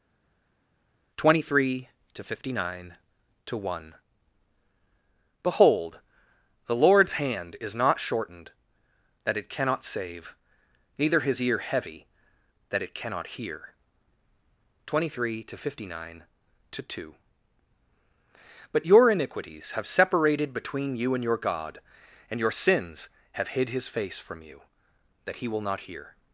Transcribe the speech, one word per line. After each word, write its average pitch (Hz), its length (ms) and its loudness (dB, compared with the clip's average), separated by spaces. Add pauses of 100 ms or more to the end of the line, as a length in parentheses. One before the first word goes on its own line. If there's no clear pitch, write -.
(1160)
Twenty 156 400 4
three 131 320 2 (260)
to - 100 -12
fifty 113 380 -6
nine 90 320 -8 (520)
to 120 100 -4
one 85 380 -6 (1500)
Behold, 110 540 6 (680)
the 120 80 0
LORD's 185 380 6
hand 98 480 -4
is 107 160 -8
not 131 240 2
shortened, 90 500 -6 (760)
that 107 120 -2
it 101 120 -8
cannot 131 360 -2
save; 87 500 -10 (640)
neither 151 220 4
his 127 200 0
ear 123 180 2
heavy, 85 500 -6 (600)
that 98 120 2
it - 120 -4
cannot 98 340 -8
hear: 82 460 -12 (1080)
twenty 156 320 -2
three 113 280 -4
to - 120 -14
fifty 101 380 -8
nine 82 300 -12 (480)
to - 100 -8
two 78 340 -10 (1600)
But 156 140 0
your 226 240 10
iniquities 101 600 -4
have 107 160 -4
separated 151 680 4
between 139 420 -4
you 123 180 0
and 127 80 -2
your 117 160 0
God, 80 440 -4 (480)
and 120 100 -6
your 113 120 2
sins 95 580 0 (220)
have - 160 -4
hid 131 200 0
his 123 200 -6
face 101 300 -6
from - 220 -12
you, 76 220 -20 (640)
that 87 100 -8
he 120 120 -6
will 107 140 -2
not 98 200 -2
hear. 78 340 -16 (180)